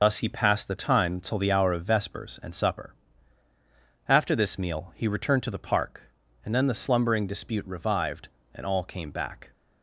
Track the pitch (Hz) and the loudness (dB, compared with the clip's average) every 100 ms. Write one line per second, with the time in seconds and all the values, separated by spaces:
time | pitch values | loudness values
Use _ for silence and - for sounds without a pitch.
0 | 104 - - - 107 104 - 95 - 123 | 4 2 -2 2 4 4 0 -4 2 4
1 | 87 90 - 104 98 98 95 87 92 110 | 4 -2 -4 0 2 4 4 2 2 0
2 | - - 53 - 85 - 98 - - _ | 0 -10 -10 -10 -8 0 0 -2 -16 _
3 | _ _ _ _ _ _ _ _ _ _ | _ _ _ _ _ _ _ _ _ _
4 | - 139 - 135 101 - 90 78 85 - | 2 2 4 0 2 0 -2 -4 -8 -4
5 | 110 104 - 135 123 101 - 98 - - | -2 0 2 0 0 -8 0 0 0 -10
6 | - _ _ _ - 120 139 117 - 120 | -20 _ _ _ -4 0 2 0 2 2
7 | 117 110 98 98 - 107 92 90 110 98 | 4 0 0 -6 -4 -4 -4 -4 -2 0
8 | 80 78 - _ _ - 87 95 87 92 | -2 -6 -14 _ _ -8 -2 -2 -2 -8
9 | 78 85 71 - - _ _ _ | -6 -6 -6 -8 -20 _ _ _